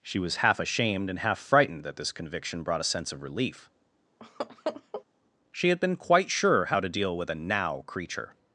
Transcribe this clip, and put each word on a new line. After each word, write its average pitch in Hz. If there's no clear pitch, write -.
She -
was 87
half 110
ashamed 98
and 90
half 104
frightened 131
that 73
this -
conviction 82
brought 80
a -
sense -
of 71
relief. 80
She -
had 180
been 185
quite 180
sure 139
how 101
to 92
deal 90
with 85
a 80
"now 82
creature." -